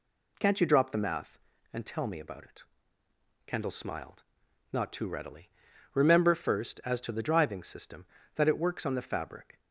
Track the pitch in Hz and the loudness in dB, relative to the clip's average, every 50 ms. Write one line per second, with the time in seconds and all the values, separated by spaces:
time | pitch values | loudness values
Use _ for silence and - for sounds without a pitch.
0 | _ _ _ _ _ _ _ _ - 196 196 - 170 143 151 135 127 - - 110 | _ _ _ _ _ _ _ _ 2 2 4 4 4 6 6 4 4 4 0 -2
1 | 104 92 82 78 - - _ _ _ _ _ _ _ _ - 117 110 - - 160 | 0 0 -2 -4 -6 -10 _ _ _ _ _ _ _ _ -10 -8 -8 -6 -4 -4
2 | 135 110 95 78 78 - 71 65 - - _ - - _ _ _ _ _ _ _ | -4 -4 -4 -6 -8 -10 -12 -12 -14 -18 _ -20 -20 _ _ _ _ _ _ _
3 | _ _ _ _ _ _ _ _ _ - - 113 104 101 - - - 92 82 78 | _ _ _ _ _ _ _ _ _ -6 -6 -4 -4 -4 -6 -4 -6 -6 -6 -6
4 | 67 67 - - _ _ _ _ _ _ _ _ _ _ - 127 104 - - - | -10 -12 -16 -20 _ _ _ _ _ _ _ _ _ _ -4 -4 -4 -4 -4 -6
5 | 113 95 85 78 71 73 69 80 92 _ _ _ _ _ _ - - _ _ 135 | -6 -4 -4 -6 -8 -10 -14 -16 -20 _ _ _ _ _ _ -20 -20 _ _ 4
6 | 139 156 170 175 170 170 170 - - 127 107 98 120 - - - - 123 123 117 | 6 6 6 8 6 4 2 2 0 0 0 0 -2 -6 -10 -10 -4 -4 -4 -4
7 | - - 107 110 110 151 160 165 156 117 104 92 85 - - - - - - 80 | -4 -4 -4 -4 -2 2 2 2 2 2 -2 -8 -8 -10 -12 -12 -12 -12 -14 -16
8 | 90 _ _ - _ _ _ - 151 151 156 147 160 175 170 - - 147 131 127 | -18 _ _ -20 _ _ _ 2 2 2 2 2 0 -2 -2 -2 -4 -2 -2 -2
9 | - - 113 90 80 80 - - - _ - _ _ _ | -4 -4 -4 -4 -4 -6 -10 -16 -16 _ -20 _ _ _